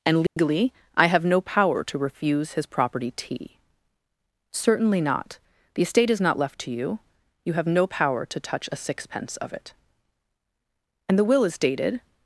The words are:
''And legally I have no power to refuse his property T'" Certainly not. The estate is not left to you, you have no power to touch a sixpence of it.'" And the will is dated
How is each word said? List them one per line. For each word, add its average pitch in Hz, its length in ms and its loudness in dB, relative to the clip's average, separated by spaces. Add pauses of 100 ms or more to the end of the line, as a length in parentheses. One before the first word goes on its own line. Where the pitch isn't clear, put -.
''And 160 200 4
legally 165 500 0 (240)
I 165 80 8
have 170 180 4
no 180 180 2
power 190 420 0
to - 140 -8
refuse 147 560 -2
his 151 120 -4
property 127 460 -2
T'" - 480 -12 (920)
Certainly 214 500 2
not. - 360 -2 (380)
The 175 80 0
estate 233 260 4
is 220 100 0
not 180 200 2
left 139 220 -2
to 131 100 -8
you, 135 280 -4 (460)
you 175 80 -2
have 160 140 0
no 180 180 2
power 139 400 -2
to - 140 -8
touch - 320 -6
a - 100 -8
sixpence - 560 -8
of - 160 -8
it.'" - 220 -14 (1300)
And 196 100 4
the 208 100 2
will 269 140 4
is 175 160 -2
dated 156 420 -2 (240)